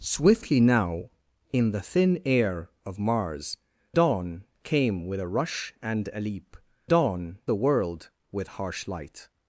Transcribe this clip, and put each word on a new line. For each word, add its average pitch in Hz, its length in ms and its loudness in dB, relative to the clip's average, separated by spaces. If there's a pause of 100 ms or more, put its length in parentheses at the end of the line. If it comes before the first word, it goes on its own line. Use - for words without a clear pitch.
Swiftly 160 560 4
now, 101 520 4 (420)
in 117 200 2
the 101 60 -2
thin 180 460 2
air 104 460 0 (160)
of 95 100 -8
Mars, 101 600 -2 (320)
dawn 98 540 0 (180)
came 117 420 0
with 95 160 -4
a 90 60 -4
rush 123 560 -6
and 110 320 -2
a 107 40 -6
leap, 104 380 -8 (280)
dawn 98 600 0
the 113 100 0
world 101 540 -2 (200)
with 98 180 -6 (120)
harsh 95 280 -6
light. 82 420 -12 (200)